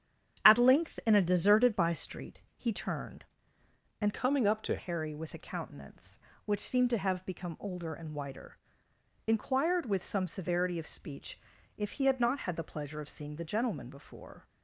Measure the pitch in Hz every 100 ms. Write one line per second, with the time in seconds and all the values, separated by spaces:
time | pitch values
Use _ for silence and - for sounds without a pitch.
0 | _ _ _ _ 208 220 247 277 330 -
1 | - 208 170 180 180 214 240 202 170 165
2 | - - - - - _ 233 208 - 151
3 | 123 - - _ _ _ _ _ _ _
4 | 208 - 269 285 208 214 - 95 - 170
5 | 156 151 160 156 - 180 151 139 139 -
6 | - - - - - 208 - 247 247 220
7 | 190 180 - 180 180 - 202 180 165 156
8 | 160 147 139 127 - - _ _ _ _
9 | _ _ - 226 - 262 330 359 247 190
10 | - 196 185 - 165 175 180 170 151 -
11 | - 139 - - - - _ - 208 -
12 | 269 240 240 269 - 165 156 156 147 151
13 | 147 - 147 151 165 220 247 151 123 -
14 | - 98 85 - _ _